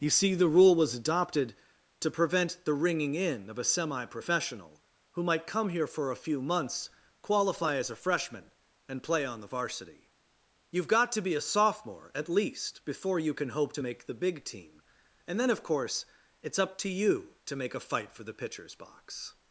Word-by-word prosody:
"You 150 - +1
see 195 +5 +6
the 175 -3 +4
rule 185 0 +12
was 160 -7 +3
adopted 145 -1 0 0.5
to 160 - +1
prevent 180 +2 +1
the 150 - +2
ringing 150 -1 +1
in 145 - -2
of 110 - -10
a - - -2
semi 140 -8 +1
professional, 115 - -3 0.3
who 175 - -4
might 165 -1 +1
come 220 +2 -1
here 170 -3 0
for 145 -1 -4
a 125 - -5
few 150 -4 -2
months, 175 +3 -1 0.3
qualify 195 -7 +2
as - - -2
a - - -8
Freshman, - - -2 0.4
and 130 -1 -7
play 165 -2 +1
on 120 -5 -6
the 100 - -14
'varsity. 125 +2 -7 0.6
You've 180 -1 -1
got 240 +2 +5
to 220 -2 0
be 185 -4 0
a 145 - -1
Sophomore, 210 +6 +1
at 150 +3 -4
least, 200 +5 -1
before 190 -2 -2
you 155 -2 -1
can 145 -3 -3
hope 145 +1 -1
to 145 -1 -5
make 120 -2 -6
the - - -9
big 180 -6 -1
team, 80 -7 -12 0.4
and 180 +7 -2
then 255 - +3
of - - +1
course, - - -1 0.4
it's - - -4
up 190 0 +1
to 195 - -2
you 335 - +1
to 140 - -5
make 125 -2 -5
a - - -6
fight - - -4
for - - -15
the - - -11
pitcher's - - -10
box." - - -12
165 Hz, 200 wpm, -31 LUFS, 140-185 Hz, 0.6 s, rule